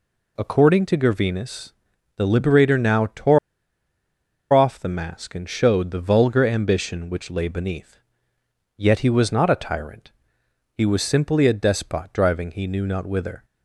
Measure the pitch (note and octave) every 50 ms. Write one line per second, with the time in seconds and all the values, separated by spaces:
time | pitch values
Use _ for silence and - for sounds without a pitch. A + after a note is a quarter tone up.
0 | _ _ _ _ _ _ _ - G#2 - - C3 C#3+ D3+ F3 G3 F#3+ - F3+ D3+
1 | C3 B2 G#2+ - G2 F#2+ F2+ F#2 A#2 - - - - - _ _ _ _ _ _
2 | _ _ _ - G2+ G2 G#2+ B2 C3 D3 C#3+ C#3+ C#3 C3 C#3 C3 A#2+ A2 A2 A2
3 | G#2+ G#2+ _ - - C#3 D3+ D3 _ _ _ _ _ _ _ _ _ _ _ _
4 | _ _ _ _ _ _ _ _ _ _ C#3 C3+ C3+ C3 - - - F2+ F2+ F2
5 | E2 D#2+ - - - - - F2+ F2+ - - - - A#2+ A2 F#2 F#2 F#2 F#2 F2+
6 | F2 F#2+ G#2 A2 A#2+ B2+ A#2 C3 C3+ A2+ A#2 A2+ G#2 G2 G2 F#2 - - F2+ F2
7 | E2+ F2 F2+ F2+ - - F2+ E2+ E2+ E2+ E2 F2+ F2+ F#2+ F2 D2 - _ _ _
8 | _ _ _ _ _ _ _ _ _ _ _ _ _ _ _ - G2+ G#2 G#2+ -
9 | - B2+ A#2 A#2+ A#2 G#2 A2 A2+ D#3+ F#3 D3 - - - - D#2 D2+ D2+ - A2+
10 | _ - _ _ _ _ _ _ _ _ _ _ _ _ _ - A2 G#2 G2+ F#2+
11 | - - - C#3+ D3 - D#3 D3+ C#3+ B2+ A2+ G2+ - G#2 G2 - - _ - F2+
12 | F#2 - _ - G2 F2+ F2 D#2+ F2 E2+ - G2+ F#2+ F#2 F#2+ G2 G2 G2 F#2+ F#2+
13 | F2+ F#2+ G2 F#2+ F#2 - - - _ _ _ _